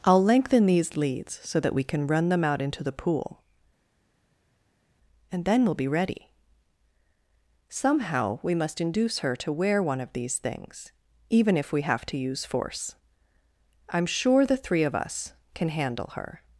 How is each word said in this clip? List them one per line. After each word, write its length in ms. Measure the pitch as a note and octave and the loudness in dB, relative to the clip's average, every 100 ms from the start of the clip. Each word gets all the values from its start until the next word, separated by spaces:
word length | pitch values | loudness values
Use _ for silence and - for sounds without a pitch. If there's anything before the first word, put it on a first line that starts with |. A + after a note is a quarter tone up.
I'll 200 | - F#3+ | 6 6
lengthen 420 | G3 B3 C4 B3 | 6 4 4 4
these 320 | G3 F3 E3 - | 6 4 2 -2
leads 420 | C#3+ C3 - - | -4 -4 -10 -14
so 160 | - E3 | -4 -2
that 160 | - | 0
we 80 | C3+ | -2
can 240 | C3+ D3+ C#3+ | -2 -4 0
run 220 | D#3 E3+ | 0 0
them 140 | F3 | 0
out 180 | D#3 C#3+ | 0 -2
into 220 | C#3 - | -4 -6
the 80 | C#3 | -8
pool, 520 | - F3 D#3+ - - _ _ _ _ _ _ _ _ _ _ _ _ _ _ _ _ _ _ _ | -6 -4 -4 -6 -14 _ _ _ _ _ _ _ _ _ _ _ _ _ _ _ _ _ _ _
and 140 | F3+ | -4
then 220 | F3+ A#3+ A#3 | 2 4 4
we'll 80 | |
be 140 | D3+ C3+ | 2 0
ready. 420 | D#3 F#3 - _ _ _ _ _ _ _ _ _ _ _ _ _ _ _ | 0 -2 -6 _ _ _ _ _ _ _ _ _ _ _ _ _ _ _
Somehow 720 | - C4 D4 F#3+ C3+ G#2+ A2+ | 0 2 2 2 0 0 -2
we 120 | F3 | 0
must 260 | E3+ D#3 - | 0 -2 -2
induce 380 | E3 F#3+ A3+ - | -2 0 0 0
her 180 | C#3+ B2 | -2 -2
to 140 | - | -4
wear 300 | D3+ G3 G3+ | -2 2 2
one 180 | E3+ C3 | 0 -2
of 120 | B2 | -4
these 240 | B2+ B2 - | -6 -6 -4
things, 520 | A#2+ - - - - _ _ _ _ | -6 -6 -14 -18 -20 _ _ _ _
even 300 | A3+ A3 E3+ | 2 4 2
if 120 | C#3 | 2
we 120 | D3+ | -2
have 240 | D3 A#2 - | 0 -4 -2
to 120 | C#3+ | -6
use 280 | C3 C3+ - | -4 -6 -4
force. 500 | B2+ - - - - _ _ _ _ _ _ _ _ - | -4 -4 -8 -12 -14 _ _ _ _ _ _ _ _ -6
I'm 160 | F3 E3+ | -2 -2
sure 400 | - B3+ C4 C4+ | 0 4 4 4
the 100 | C4 | 0
three 280 | - E3+ | 0 0
of 100 | D3+ | 2
us 380 | - - - - - _ | 0 -6 -10 -12 -18 _
can 160 | - E3 | -4 -4
handle 420 | D#3 C3+ A2+ - | -2 -4 -4 -8
her." 280 | - - - _ | -10 -12 -16 _